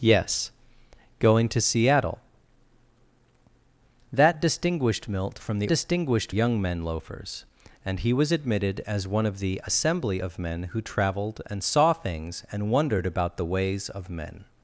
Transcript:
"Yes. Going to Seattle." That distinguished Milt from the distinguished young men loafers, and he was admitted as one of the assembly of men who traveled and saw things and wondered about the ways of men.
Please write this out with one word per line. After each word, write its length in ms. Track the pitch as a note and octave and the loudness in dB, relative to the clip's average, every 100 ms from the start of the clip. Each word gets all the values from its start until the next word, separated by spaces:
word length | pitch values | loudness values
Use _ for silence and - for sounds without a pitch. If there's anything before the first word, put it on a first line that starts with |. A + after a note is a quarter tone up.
"Yes. 480 | A2+ G2+ - - - _ - - - - - _ | 6 4 4 -6 -6 _ -20 -20 -20 -20 -20 _
Going 280 | A2+ A2+ A2+ | 4 6 4
to 120 | A#2+ | 0
Seattle." 600 | - A#2 A#2+ C#3+ E2+ - _ _ _ _ _ _ _ _ _ _ _ _ _ _ _ _ _ _ _ | 0 2 4 4 2 -6 _ _ _ _ _ _ _ _ _ _ _ _ _ _ _ _ _ _ _
That 300 | B2 D#3 D#3+ | 4 4 6
distinguished 680 | E3 - F3 E3+ B2 G#2+ - | 0 2 0 2 2 0 -2
Milt 300 | G2 G2 - | -2 -2 -6
from 220 | - G#2 | -4 -2
the 100 | G#2 | 0
distinguished 680 | D#3+ - F3 D#3 A2+ - | 0 0 -2 2 0 0
young 320 | G2+ A#2 A#2 | 0 2 2
men 220 | F#2 F2 | 0 -2
loafers, 640 | E2 D#2+ - - - - - _ - - | -2 -4 -6 -14 -12 -14 -18 _ -20 -10
and 140 | G2 F#2 | -6 -2
he 120 | A#2 | 0
was 180 | B2 D3 | 2 2
admitted 520 | D#3+ C#3 G#2 G2 G2 | 0 0 0 0 -2
as 220 | - G#2 F#2+ | -4 -4 0
one 180 | G#2+ | 0
of 140 | A2 G2 | 0 -2
the 200 | G2 F#2+ | -4 -4
assembly 540 | - - D#3 F3 A#2 F#2+ | -4 -2 0 0 -2 -2
of 220 | F#2 - | -4 -4
men 240 | F2 E2+ F2 | -4 -4 -4
who 100 | A2 | -6
traveled 600 | A2 - G2 F#2+ G#2 A2 - | -4 0 0 0 -6 -8 -8
and 140 | G2+ | -6
saw 300 | - D3+ D#3+ | 0 4 4
things 500 | D#3+ F#2+ D#2+ D#2+ - - | 2 -4 -6 -8 -12 -8
and 180 | G#2 G#2 | -4 0
wondered 360 | B2+ D#3 G2+ F2+ | 2 2 0 0
about 320 | F2+ F2 - | -2 -2 -2
the 80 | E2+ | -2
ways 420 | F#2 F#2+ G2 - | 0 0 -2 -6
of 220 | G2 F#2 | -10 -8
men. 360 | E2+ E2+ E2 G2 _ | -8 -8 -12 -20 _